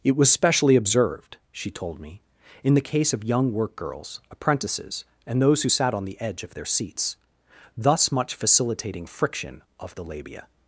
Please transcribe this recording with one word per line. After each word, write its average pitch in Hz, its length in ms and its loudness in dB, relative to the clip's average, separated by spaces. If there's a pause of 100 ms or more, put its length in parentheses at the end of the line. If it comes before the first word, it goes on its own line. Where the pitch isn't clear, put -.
It 135 120 2
was 139 160 6
specially 151 440 4
observed, 107 640 2 (140)
she - 200 -10
told 85 280 -8
me, 78 220 -16 (420)
in 139 120 6
the 139 60 4
case 151 320 0
of 110 100 -6
young 120 280 2
work 107 240 -2
girls, 73 540 -10
apprentices, - 760 -4 (220)
and 127 160 0
those 143 220 4
who 131 60 2
sat 127 280 2
on 101 100 -4
the 95 160 -10
edge 110 220 -6
of - 120 -14
their 85 100 -8
seats, - 500 -4 (640)
thus 143 340 4
much 127 240 -2
facilitating 110 720 0
friction - 560 -4 (160)
of 80 160 -14
the 90 80 -10
labia." 78 460 -12 (180)